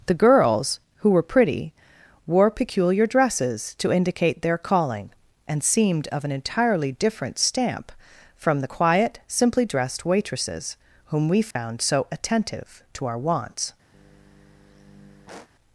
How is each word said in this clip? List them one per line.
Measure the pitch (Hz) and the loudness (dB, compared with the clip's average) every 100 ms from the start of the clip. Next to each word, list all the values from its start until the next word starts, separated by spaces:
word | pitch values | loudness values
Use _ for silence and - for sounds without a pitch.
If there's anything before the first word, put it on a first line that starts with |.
| - | -2
The | |
girls, | 170 220 262 131 110 135 - _ _ | 4 6 6 6 2 -2 -8 _ _
who | 208 | 2
were | 180 | 2
pretty, | - 262 202 110 156 _ _ - - _ | 4 2 2 0 -8 _ _ -20 -20 _
wore | - 175 208 | 0 4 4
peculiar | 220 247 - 175 190 | 2 -4 0 0 2
dresses | 220 262 262 - 127 110 - - | 2 4 2 0 -2 -4 -10 -4
to | 190 | 0
indicate | 170 180 - 165 - | 2 0 0 -2 0
their | 165 170 | -2 -2
calling, | - 185 151 107 95 _ _ _ - | 0 0 0 -4 -10 _ _ _ -6
and | 151 | -4
seemed | - - 208 160 - | 0 2 2 0 -4
of | 143 | -6
an | 143 | -6
entirely | 135 - - 240 185 139 | -8 -6 -2 0 0 -2
different | 131 220 214 123 - | -2 -4 -2 -8 -2
stamp | - - 233 104 - - - - - _ | -2 0 -4 -4 -12 -20 -20 -20 -20 _
from | - 143 | -2 0
the | |
quiet, | 131 - 170 175 226 - _ | -2 0 2 2 0 -4 _
simply | - 240 247 | 0 2 2
dressed | 247 135 127 - | 0 -2 -4 -4
waitresses | 165 190 - - - 82 - - _ _ _ | 0 0 -2 -8 -6 -8 -10 -14 _ _ _
whom | 151 156 | -2 2
we | 202 | 0
found | 214 123 117 113 | 0 -6 -8 -6
so | - 139 - | -2 0 -2
attentive | - - 226 214 - - - _ | -8 -2 -2 -2 -8 -12 -20 _
to | - 135 | -10 -6
our | 117 | -4
wants. | 147 160 107 - - _ _ _ - - - - - - - - - - - - - - - _ _ | -2 -2 -4 -10 -10 _ _ _ -20 -20 -20 -20 -20 -20 -20 -20 -20 -20 -20 -20 -20 -20 -20 _ _